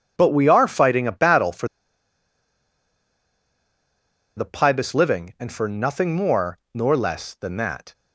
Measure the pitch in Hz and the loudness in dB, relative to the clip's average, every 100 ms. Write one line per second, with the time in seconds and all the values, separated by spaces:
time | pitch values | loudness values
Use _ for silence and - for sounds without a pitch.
0 | _ - 175 147 143 202 262 - 135 127 | _ 2 2 4 4 4 4 2 2 2
1 | 120 101 165 160 90 - 120 _ _ _ | -2 0 2 4 2 -4 -10 _ _ _
2 | _ _ _ _ _ _ _ _ _ _ | _ _ _ _ _ _ _ _ _ _
3 | _ _ _ _ _ _ _ _ _ _ | _ _ _ _ _ _ _ _ _ _
4 | _ _ _ - 110 - 147 131 123 131 | _ _ _ -10 -10 0 0 2 -2 0
5 | 165 95 87 _ 117 - 107 104 127 - | 0 0 -6 _ -14 -6 -6 -2 -4 -2
6 | 180 165 196 110 87 87 _ 117 120 147 | -4 -2 0 0 -2 -8 _ -4 0 0
7 | 98 80 - - 95 92 107 67 - _ | -2 -6 -12 -12 -10 -6 -6 -8 -16 _
8 | _ | _